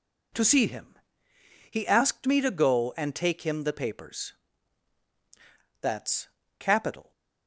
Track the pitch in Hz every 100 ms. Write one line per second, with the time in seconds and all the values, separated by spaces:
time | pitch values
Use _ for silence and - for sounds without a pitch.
0 | _ _ _ - 226 285 202 120 - _
1 | _ _ _ _ _ - - 220 208 208
2 | 269 - 262 277 262 170 143 123 120 -
3 | 147 - 175 165 160 151 147 147 127 -
4 | 80 - - _ _ _ _ _ _ _
5 | _ _ _ _ - _ _ _ 131 107
6 | - - - _ _ _ - 196 147 -
7 | - _ _ _